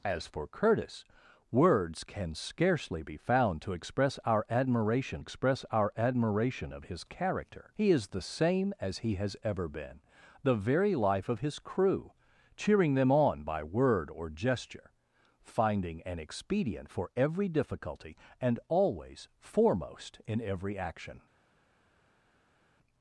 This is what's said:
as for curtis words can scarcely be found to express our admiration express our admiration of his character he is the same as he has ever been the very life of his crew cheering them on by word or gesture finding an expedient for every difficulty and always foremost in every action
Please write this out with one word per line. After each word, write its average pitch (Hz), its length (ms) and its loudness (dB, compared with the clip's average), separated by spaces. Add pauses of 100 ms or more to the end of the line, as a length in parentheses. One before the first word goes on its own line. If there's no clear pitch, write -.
as 90 220 -4
for 76 220 -8
curtis - 580 0 (460)
words 113 520 2
can 87 300 -8
scarcely 147 680 -2
be 78 140 -10
found 101 440 2
to 98 120 -6
express 131 520 -2
our 110 240 2
admiration 117 760 0
express - 540 -2
our 104 240 2
admiration 113 760 0
of 71 120 -12
his 85 180 -8
character - 720 -6
he 208 160 2
is 143 180 4
the 95 140 -6
same 185 560 0
as 95 220 -4
he 110 160 0
has 98 260 -4
ever 95 260 -2
been 71 320 -10 (440)
the 131 100 4
very 139 400 2
life 98 340 2
of 120 120 -2
his 147 180 -4
crew 185 540 0 (440)
cheering 190 380 4
them 131 160 6
on 131 320 4
by 78 220 -4
word 98 480 2
or 82 180 -6
gesture 110 600 -4 (500)
finding 98 600 0
an 90 180 -6
expedient 82 680 -6
for 90 280 -6
every 160 320 0
difficulty 90 680 -6 (240)
and 120 280 0
always 101 600 -2 (120)
foremost - 880 0
in 110 120 -2
every 98 380 -4
action 82 420 -10 (1800)